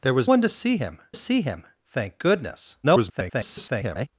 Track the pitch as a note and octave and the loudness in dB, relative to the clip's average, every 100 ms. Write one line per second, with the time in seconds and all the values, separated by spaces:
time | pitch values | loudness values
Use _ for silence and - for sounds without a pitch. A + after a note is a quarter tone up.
0 | C3 C3 B2+ B3+ A3+ - A#3+ A3+ G2+ D#2+ | 2 2 4 4 4 0 -2 -2 -2 -8
1 | _ - - B3+ D3 E2 - _ _ C3+ | _ -12 -2 0 0 -6 -12 _ _ -6
2 | G2+ _ E3+ G3 G2 - - - C#3 C#3 | -6 _ 2 2 -2 -10 -14 -2 4 4
3 | G2 - F2+ B2 - - - A#2 G2+ E2 | 4 -4 -4 -4 -4 -8 -4 -4 -4 -6
4 | C3 | -8